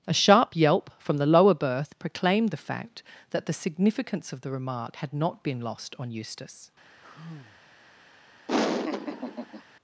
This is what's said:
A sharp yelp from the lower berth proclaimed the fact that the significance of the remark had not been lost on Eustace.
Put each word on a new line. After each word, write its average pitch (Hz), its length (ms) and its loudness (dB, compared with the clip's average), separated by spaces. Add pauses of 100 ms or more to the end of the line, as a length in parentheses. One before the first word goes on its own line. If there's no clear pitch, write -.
A 180 60 -2
sharp 208 420 6
yelp 160 420 4
from 147 200 -2
the 143 100 0
lower 175 260 8
berth 139 460 -4
proclaimed 196 500 0
the 147 80 -6
fact - 460 -10 (260)
that - 160 -4
the - 80 -4
significance 190 800 -2
of 131 80 -12
the 143 80 -10
remark 131 480 -8
had 143 160 -8
not 147 320 -2
been 127 160 -4
lost 117 380 -10
on 120 120 -8
Eustace. - 600 -14 (3250)